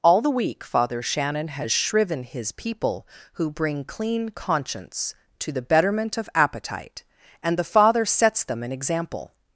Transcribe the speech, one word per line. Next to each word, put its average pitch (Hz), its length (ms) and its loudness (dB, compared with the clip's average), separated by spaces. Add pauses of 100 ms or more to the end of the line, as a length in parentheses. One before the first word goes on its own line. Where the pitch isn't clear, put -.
All 175 180 6
the 285 100 0
week 226 320 -2
Father 123 400 0
Shannon 151 460 -4
has 143 220 -6
shriven 175 520 0
his 120 280 -8
people, 120 560 -4 (260)
who 156 180 -2
bring 151 320 -2
clean 226 460 -4
conscience - 840 -4 (240)
to - 140 -8
the 135 100 -2
betterment 202 560 2
of 220 160 -6
appetite, - 720 -2 (400)
and 170 140 2
the 175 60 4
Father 226 400 6
sets - 400 2
them 117 200 -4
an 120 80 -6
example. 139 600 -4 (240)